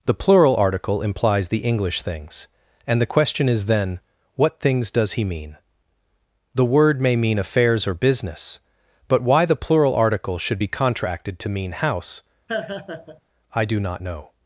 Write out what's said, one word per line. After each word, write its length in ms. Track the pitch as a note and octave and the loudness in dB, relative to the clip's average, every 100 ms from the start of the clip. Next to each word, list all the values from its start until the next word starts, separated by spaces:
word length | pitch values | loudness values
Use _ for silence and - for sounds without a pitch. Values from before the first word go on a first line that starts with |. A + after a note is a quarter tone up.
The 80 | - | -2
plural 420 | A2 - F#3+ D3 | -2 4 6 6
article 460 | A#2 G2 F#2+ - G2+ | 4 0 0 -2 -2
implies 480 | G#2 F#2+ A2+ G2+ F#2+ | -2 0 0 0 0
the 100 | A2+ | -2
English 420 | A#2+ A2+ F#2+ - | 0 0 -2 -4
things; 460 | - D#2+ D2+ - - _ _ _ - | -6 -8 -8 -8 -10 _ _ _ -2
and 120 | A#2+ | 0
the 60 | |
question 420 | A#2+ - D3+ - C3+ | 2 2 0 0 0
is 200 | A#2 G2+ | 2 2
then, 320 | G#2+ F#2+ F2+ _ _ _ | 0 0 -6 _ _ _
What 240 | - D#3 _ | 0 0 _
things 300 | C#3+ B2+ A2+ | 0 0 0
does 240 | A#2+ G#2+ | 0 0
he 100 | - | 0
mean? 340 | G2+ E2 D2+ D2+ _ _ _ _ _ _ _ _ _ | -2 -4 -10 -16 _ _ _ _ _ _ _ _ _
The 100 | C3 | 0
word 340 | B2 C#3 D3+ C3+ | 2 4 4 4
may 160 | C3 | 2
mean 240 | A#2+ A2+ G#2 | 2 2 0
affairs 480 | F#2+ B2+ A#2+ A2+ G2 | 0 2 4 2 0
or 60 | |
business; 680 | F2 B2+ B2+ F#2 D2+ - - _ _ _ _ _ | 0 2 0 -4 -6 -8 -8 _ _ _ _ _
but 140 | B2+ | 0
why 240 | B2 C#3+ | 4 2
the 100 | E3+ | 2
plural 400 | D#3+ - D#3+ C#3 | 0 2 2 2
article 420 | A#2 A2+ G#2+ - F2+ | 2 0 0 -4 -6
should 220 | - G2 | -4 -4
be 100 | G2+ | -4
contracted 720 | - C3 A2+ F#2 F2 - F2+ | -2 -2 -2 -4 -6 -8 -8
to 80 | G#2 | -6
mean 240 | G2 F#2+ | -4 -6
house, 500 | F2 D#3 F#2+ - - _ _ _ - - G3 - D#3+ - - _ _ _ | -4 -4 -2 -4 -8 _ _ _ -8 -8 -12 -12 -16 -16 -20 _ _ _
I 120 | A#2 | -4
do 160 | A2 G#2+ | -2 -2
not 220 | G2 F2+ | -2 -6
know. 320 | F2+ D#2+ - _ | -8 -10 -14 _